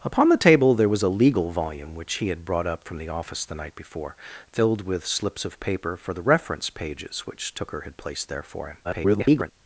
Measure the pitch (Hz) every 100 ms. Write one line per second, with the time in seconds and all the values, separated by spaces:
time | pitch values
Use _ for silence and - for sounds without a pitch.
0 | 147 - 320 339 180 151 131 113 107 104
1 | 98 98 131 107 85 85 80 73 73 80
2 | 82 - 104 82 85 87 85 82 - 82
3 | 80 82 82 - - 78 76 - - 80
4 | 73 - - - - - 113 110 95 90
5 | - - 101 - 95 - - 95 85 90
6 | - 87 92 165 - 78 - - 80 73
7 | 78 - - - - - - 76 80 -
8 | - 71 - 69 - - 73 73 - -
9 | 98 104 117 147 85 _